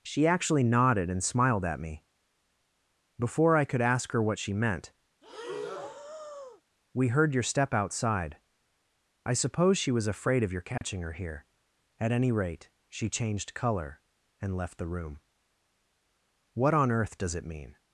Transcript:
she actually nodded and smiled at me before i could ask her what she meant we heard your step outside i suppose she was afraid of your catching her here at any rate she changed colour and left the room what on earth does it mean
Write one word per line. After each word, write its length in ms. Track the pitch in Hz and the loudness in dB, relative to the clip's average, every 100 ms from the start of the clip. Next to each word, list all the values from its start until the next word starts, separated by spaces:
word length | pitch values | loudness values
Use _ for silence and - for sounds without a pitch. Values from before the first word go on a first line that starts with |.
she 220 | - - | -4 2
actually 380 | 156 175 - 151 | 4 2 2 4
nodded 460 | 120 120 127 104 87 | 6 6 6 4 0
and 140 | 92 | -2
smiled 420 | - 123 127 107 | 0 2 2 2
at 140 | 87 71 | 0 -4
me 240 | 80 78 _ _ _ _ _ _ _ _ _ _ _ - | -8 -10 _ _ _ _ _ _ _ _ _ _ _ -6
before 360 | 120 - 165 | -4 2 4
i 100 | 160 | 4
could 160 | 139 127 | 2 2
ask 300 | 120 123 - | 2 0 0
her 100 | 120 | 0
what 180 | 110 101 | 0 -2
she 140 | - | -2
meant 380 | 101 117 87 - _ _ _ - - 480 415 - 571 571 571 587 622 605 571 523 440 _ _ _ | 0 0 -2 -8 _ _ _ -20 -14 -10 -8 -8 -8 -12 -14 -16 -14 -14 -14 -16 -20 _ _ _
we 140 | 123 127 | 0 2
heard 260 | 131 156 | 4 2
your 100 | 127 | 2
step 300 | 110 - 139 | 0 0 2
outside 640 | 110 98 - 117 101 80 - _ _ _ _ _ _ _ _ - | 0 -2 -2 0 0 -2 -8 _ _ _ _ _ _ _ _ -2
i 80 | |
suppose 440 | 123 135 - 180 196 | 0 0 2 4 4
she 140 | - | 2
was 160 | 120 107 | 2 0
afraid 360 | - 127 131 | -2 0 2
of 80 | 104 | 2
your 100 | 90 | -2
catching 400 | - 127 - 95 | -6 -8 -6 -6
her 120 | 82 | -6
here 320 | 82 87 73 _ _ _ _ _ _ | -6 -8 -10 _ _ _ _ _ _
at 120 | 113 | -2
any 200 | 120 127 | 2 2
rate 380 | 110 90 80 - _ _ | 2 0 -4 -14 _ _
she 220 | - 110 | -6 -4
changed 440 | - 113 104 - | -2 -2 -2 -6
colour 480 | - 123 101 73 - _ _ _ _ | -4 -2 0 -4 -12 _ _ _ _
and 160 | 98 92 | -4 -2
left 220 | 90 - | -4 -6
the 100 | 87 | -6
room 320 | 87 80 73 _ _ _ _ _ _ _ _ _ _ _ _ _ | -6 -6 -12 _ _ _ _ _ _ _ _ _ _ _ _ _
what 200 | 113 135 | 0 2
on 180 | 156 131 | 4 4
earth 260 | 113 104 - | 2 0 -2
does 180 | 92 82 | -4 -4
it 80 | |
mean 320 | 80 78 67 - _ | -8 -12 -14 -20 _